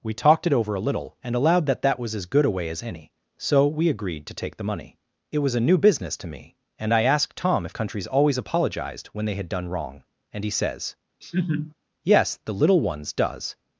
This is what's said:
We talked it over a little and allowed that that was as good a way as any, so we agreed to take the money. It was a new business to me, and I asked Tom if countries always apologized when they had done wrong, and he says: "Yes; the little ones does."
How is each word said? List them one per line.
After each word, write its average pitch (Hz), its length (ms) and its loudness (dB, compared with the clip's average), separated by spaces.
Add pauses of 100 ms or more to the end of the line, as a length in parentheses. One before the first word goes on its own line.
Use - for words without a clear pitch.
We 110 120 -4
talked 156 320 4
it 151 60 2
over 107 200 0
a 95 80 -2
little 101 420 -4
and 120 120 -4
allowed 156 320 2
that 135 160 0
that 135 160 2
was 113 160 -4
as 95 100 -4
good 143 180 4
a 135 60 4
way 92 200 -2
as 85 120 -6
any, 98 300 -10 (260)
so 143 300 4
we 156 200 0
agreed 98 380 -2
to - 80 -12
take - 240 -8
the - 60 -6
money. 98 340 -6 (340)
It 151 80 -2
was 143 140 0
a 120 60 0
new 151 180 4
business 147 400 2
to - 100 -8
me, 73 280 -12 (240)
and 110 120 0
I 113 120 4
asked 139 320 2
Tom 127 320 0
if - 80 -10
countries 104 340 -4
always 139 320 2
apologized 90 680 -4
when 107 160 -4
they 104 100 -2
had 92 140 -6
done 90 180 -2
wrong, 73 380 -6 (280)
and 104 120 -6
he 104 60 -2
says: - 440 -4 (1080)
"Yes; 160 400 2
the 107 100 -4
little 156 280 4
ones 76 320 -4
does." - 420 -4 (240)